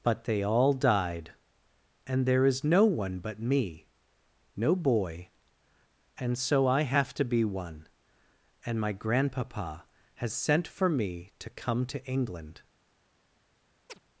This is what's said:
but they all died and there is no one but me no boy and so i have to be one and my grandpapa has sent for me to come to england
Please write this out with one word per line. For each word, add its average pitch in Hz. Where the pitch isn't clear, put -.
but 113
they 107
all 117
died 95
and 131
there 127
is 131
no 175
one 101
but 104
me 113
no 123
boy 104
and 123
so 135
i 131
have 135
to 143
be 117
one 87
and 113
my 107
grandpapa 110
has 117
sent 156
for -
me 95
to -
come 123
to 123
england 92